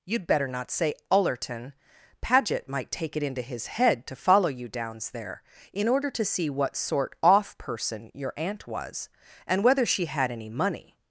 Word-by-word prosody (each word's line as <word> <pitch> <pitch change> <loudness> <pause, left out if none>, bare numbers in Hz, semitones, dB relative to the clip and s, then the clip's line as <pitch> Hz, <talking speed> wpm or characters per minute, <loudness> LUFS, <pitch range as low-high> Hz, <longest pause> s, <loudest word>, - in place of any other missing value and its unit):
"You'd 195 -3 -3
better 140 -2 +3
not 125 -1 -6
say 160 -4 0 0.2
Ullerton; 125 - +1 0.5
Paget 255 - +3
might 135 -1 -5
take 160 -3 -4
it 155 - -1
into 130 -3 -3
his 120 -2 -7
head 225 - +2
to 130 - -8
follow 185 +5 +5
you 125 -5 -6
downs 115 -2 -6
there 105 -6 -9 0.3
in 205 +3 0
order 275 +3 +2
to 225 -3 -1
see 175 -5 0
what 140 -1 -1
sort 135 - -1
off 200 +4 +6
person 110 -1 -5
your 135 -2 -6
aunt 195 +7 -5
was, - - -6 0.4
and 190 +2 +1
whether 255 +1 +6
she 185 -5 +2
had 135 -5 0
any 115 -2 -8
money. 110 - -3
145 Hz, 185 wpm, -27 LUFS, 125-195 Hz, 0.5 s, off